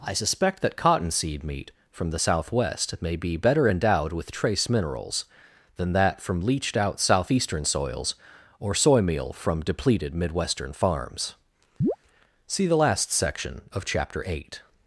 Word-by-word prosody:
I - - -5
suspect 190 0 +1
that - - 0
cottonseed 80 - +2
meat 70 -3 -9 0.2
from 85 - -5
the 80 - -4
southwest 80 -1 0
may 85 0 -3
be 85 0 -4
better 140 - +4
endowed 85 -5 +3
with 85 -1 -7
trace - - 0
minerals - - -1 0.5
than 90 0 -2
that 95 0 +3
from 90 -3 -3
leached 130 +9 -1
out 100 -2 0
southeastern 90 - +2
soils 75 - -1 0.4
or 100 - -4
soy 140 -6 +7
meal 80 -8 -2
from 80 -2 -3
depleted 75 0 0
midwestern 85 0 -2
farms. - - -2 1.1
See 195 -1 +1
the 165 -2 +4
last 155 -1 +3
section - - -1
of - - -6
Chapter - - -3
Eight. - - -8
85 Hz, 145 wpm, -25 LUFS, 80-120 Hz, 1.1 s, soy